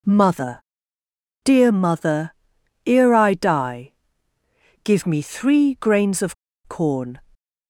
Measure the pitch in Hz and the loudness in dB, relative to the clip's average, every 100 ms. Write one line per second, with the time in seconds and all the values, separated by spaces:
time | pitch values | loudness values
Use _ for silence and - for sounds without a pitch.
0 | - 208 190 170 127 117 _ _ _ _ | 2 2 2 0 -8 -10 _ _ _ _
1 | _ _ _ _ - 262 247 196 180 165 | _ _ _ _ 0 4 4 2 -2 -2
2 | 165 151 160 _ _ _ _ _ - 247 | -2 -4 -6 _ _ _ _ _ 0 2
3 | 254 233 208 185 - 147 127 123 127 _ | 4 4 2 0 0 -2 -4 -10 -18 _
4 | _ _ _ _ _ _ _ _ - 202 | _ _ _ _ _ _ _ _ -2 -2
5 | 185 151 143 - 254 294 285 254 220 208 | 0 -4 -6 -6 0 2 2 -2 0 0
6 | 202 185 185 - _ _ _ - 156 131 | 0 -2 -6 -8 _ _ _ -4 -2 -2
7 | 123 123 _ _ _ _ | -8 -14 _ _ _ _